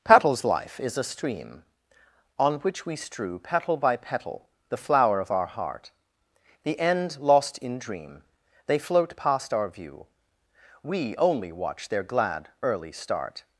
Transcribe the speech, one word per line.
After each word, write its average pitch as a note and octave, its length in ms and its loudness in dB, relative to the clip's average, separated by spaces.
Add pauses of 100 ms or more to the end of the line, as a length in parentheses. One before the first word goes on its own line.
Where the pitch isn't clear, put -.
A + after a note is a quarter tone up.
Petals D#3 400 8
Life A2 360 -2
is B2+ 180 -4
a C3 60 -4
stream D2 580 -8 (760)
On C#3+ 220 4
which - 260 -4
we E3 80 -6
strew F#2 420 -8
Petal E3 400 -2
by C3+ 180 2
petal - 520 -8 (220)
the C3 60 -4
flower B2 440 4
of F#2+ 100 -4
our F#2 160 0
heart; - 460 -8 (720)
The D#3 160 -4
end F3 400 0
lost C#3+ 400 4
in B2 180 -6
dream, D#2+ 460 -12 (420)
They D3 140 2
float E3+ 400 2
past C#3 360 0
our G#2+ 160 0
view, D#2 380 -14 (800)
We D3 320 -4
only C#3 340 2
watch E2 380 -8
their G2+ 160 -2
glad, F#2+ 460 -2 (120)
early F2 300 -2
start. - 540 -6 (140)